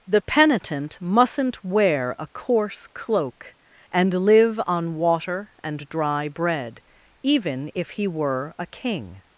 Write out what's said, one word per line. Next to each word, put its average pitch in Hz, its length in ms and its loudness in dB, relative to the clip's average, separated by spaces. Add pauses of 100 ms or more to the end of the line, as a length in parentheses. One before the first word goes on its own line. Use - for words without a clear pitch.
The 196 140 4
penitent 220 760 2
mustn't 240 640 2
wear 175 540 2
a 147 100 -8
coarse - 600 -2
cloak - 680 -4 (360)
and 180 220 2
live 214 520 4
on 170 300 -2
water 170 560 -2 (120)
and 147 260 -8
dry 147 380 -2
bread, 151 540 -4 (400)
even 175 520 -2
if 175 180 -6
he 202 160 -4
were 147 500 -2
a 180 80 -8
king. 110 560 -8 (160)